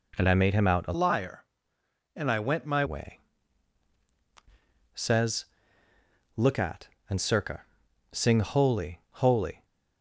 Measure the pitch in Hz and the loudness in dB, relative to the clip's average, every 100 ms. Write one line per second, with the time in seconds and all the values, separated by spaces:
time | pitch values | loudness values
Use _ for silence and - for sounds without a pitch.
0 | _ - 92 92 95 98 101 90 - 123 | _ 0 4 4 4 4 2 2 -2 -2
1 | 180 131 90 - _ _ _ _ _ _ | 0 0 -4 -14 _ _ _ _ _ _
2 | _ - 143 110 110 160 151 143 143 71 | _ -6 -2 -2 -2 -4 -2 -2 -2 -6
3 | - - _ _ _ _ _ _ _ _ | -12 -18 _ _ _ _ _ _ _ _
4 | _ _ _ - _ _ _ _ _ - | _ _ _ -20 _ _ _ _ _ -12
5 | - 113 117 - - _ _ _ _ _ | 0 2 2 -4 -10 _ _ _ _ _
6 | _ _ _ - 127 - 90 - - _ | _ _ _ 0 0 0 -6 -6 -20 _
7 | _ 95 - 107 - 78 _ _ _ _ | _ -6 0 -2 -2 -14 _ _ _ _
8 | _ - 120 113 98 143 135 110 82 85 | _ -2 2 2 2 0 2 0 -6 -12
9 | _ - 127 120 82 - _ _ _ _ | _ 0 2 2 -2 -8 _ _ _ _